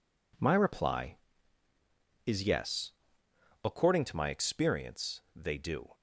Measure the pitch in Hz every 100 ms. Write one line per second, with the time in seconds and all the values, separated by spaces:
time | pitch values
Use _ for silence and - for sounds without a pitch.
0 | _ _ _ _ 123 190 202 - 69 64
1 | 64 - _ _ _ _ _ _ _ _
2 | _ _ - 101 98 71 - - - _
3 | _ _ _ _ _ _ - - 170 180
4 | 135 80 73 67 - - 160 85 64 -
5 | - - _ - 82 73 78 73 - -